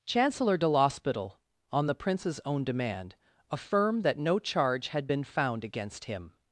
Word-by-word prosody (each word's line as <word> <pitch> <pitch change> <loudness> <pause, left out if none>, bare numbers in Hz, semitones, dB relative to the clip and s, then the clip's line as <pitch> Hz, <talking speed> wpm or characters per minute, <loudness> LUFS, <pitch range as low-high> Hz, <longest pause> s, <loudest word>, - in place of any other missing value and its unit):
Chancellor 250 -5 +3
de 165 -1 +3
l'Hospital, 135 -9 +2 0.3
on 145 +2 +2
the 145 - +2
prince's 185 -2 -2
own 140 0 -1
demand, 120 -8 -3 0.4
affirmed 210 +2 +1
that - - +2
no 170 +7 +2
charge 130 -10 +1
had 150 -2 -4
been 140 -1 0
found 125 -4 -1
against 105 -1 -7
him. 95 -7 -9
140 Hz, 155 wpm, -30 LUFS, 125-180 Hz, 0.4 s, Chancellor